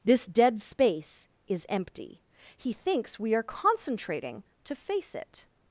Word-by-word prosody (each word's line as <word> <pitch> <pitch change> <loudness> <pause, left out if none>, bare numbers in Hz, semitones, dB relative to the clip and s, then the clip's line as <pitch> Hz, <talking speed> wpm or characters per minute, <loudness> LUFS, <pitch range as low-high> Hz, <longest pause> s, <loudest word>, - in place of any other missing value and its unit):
This 245 +4 +6
dead 230 +4 +5
space 205 - +1 0.2
is 185 -5 -2
empty. 195 -3 -6 0.4
He 250 -3 -4
thinks 240 - -2
we 220 +1 +1
are 225 - +2
concentrating 225 - -1 0.2
to 285 - -6
face 395 +6 -4
it. - - -11
225 Hz, 135 wpm, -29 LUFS, 195-270 Hz, 0.4 s, This